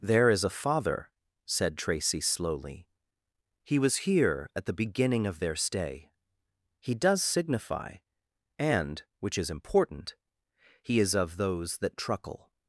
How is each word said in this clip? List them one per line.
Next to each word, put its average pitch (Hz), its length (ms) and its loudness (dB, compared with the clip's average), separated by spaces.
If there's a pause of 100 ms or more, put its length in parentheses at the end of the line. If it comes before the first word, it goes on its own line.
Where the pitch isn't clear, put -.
"There 113 280 6
is 95 120 4
a 98 60 2
father," 139 640 -2 (340)
said 82 320 -2
Tracy 80 440 -2
slowly. 73 680 -4 (760)
"He 147 140 0
was 135 200 4
here 101 580 2
at 92 100 -4
the 110 80 -2
beginning 113 540 0
of 87 100 -4
their 82 180 -2
stay. 76 540 -4 (720)
He 123 160 -2
does 185 260 2
signify, - 760 -4 (600)
and, 92 460 -2 (160)
which - 180 -4
is 90 120 -2
important, - 680 -2 (680)
he 120 180 2
is 98 140 2
of 87 220 0
those 90 440 -2
that - 180 -4
truckle. - 520 -8 (180)